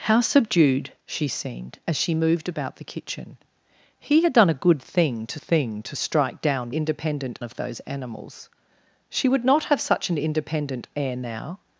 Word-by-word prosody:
How 220 +1 +5
subdued 175 - +4
she 150 - -2
seemed - - -6
as 165 - 0
she 165 +3 +1
moved 160 +1 +1
about 175 - -5
the - - -12
kitchen. - - -9 0.6
He 310 +3 +4
had 340 - +3
done 225 -8 +8
a 160 - +2
good 160 +1 +3
thing 130 -9 0
to 150 - -7
thing 140 -9 -1
to 140 - -8
strike 145 -1 0
down 135 -5 -1
independent 150 -3 -3
of 120 0 -9
those 120 -2 -6
animals. 130 -5 -9 0.6
She 265 - +1
would 260 -1 +2
not 275 +5 +4
have 290 - +2
such - - +1
an 170 - 0
independent 150 -3 -3
air 135 -4 -2
now. 125 - -7
150 Hz, 175 wpm, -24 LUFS, 130-175 Hz, 0.6 s, done